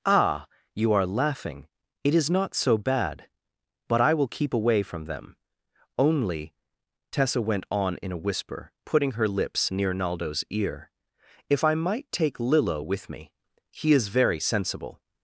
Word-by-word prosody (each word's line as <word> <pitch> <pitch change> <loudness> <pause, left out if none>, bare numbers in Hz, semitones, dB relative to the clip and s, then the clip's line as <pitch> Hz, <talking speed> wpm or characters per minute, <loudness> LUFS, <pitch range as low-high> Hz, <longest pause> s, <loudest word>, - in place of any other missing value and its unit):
Ah! - - +4 0.3
you 110 +1 +1
are 100 -2 +4
laughing; 135 +10 -3 0.4
it 145 +3 +3
is 160 -3 +4
not 190 +2 0
so 120 -4 +4
bad. 130 +4 -2 0.6
But 120 0 +3
I 155 +6 +6
will 145 -4 +2
keep 145 +4 -4
away 115 -2 +3
from 85 -4 -9
them. 80 - -9 0.6
Only," 100 - +1 0.6
Tessa 135 -2 +2
went 105 -4 -2
on 95 -3 -1
in 95 - -6
a 90 - -4
whisper, 100 +3 -5
putting 145 -3 +2
her 110 -2 0
lips 100 -1 +1
near 95 0 -1
Naldo's 85 -4 -2
ear, 105 0 -4 0.6
"if 145 0 +2
I 155 0 +5
might 205 - -3
take 155 -7 0
Lillo 120 - +2
with 95 +5 -5
me! - - -12 0.4
He 155 - 0
is 130 -8 +5
very 100 -7 +2
sensible." 100 +2 -2
115 Hz, 160 wpm, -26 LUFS, 95-145 Hz, 0.6 s, I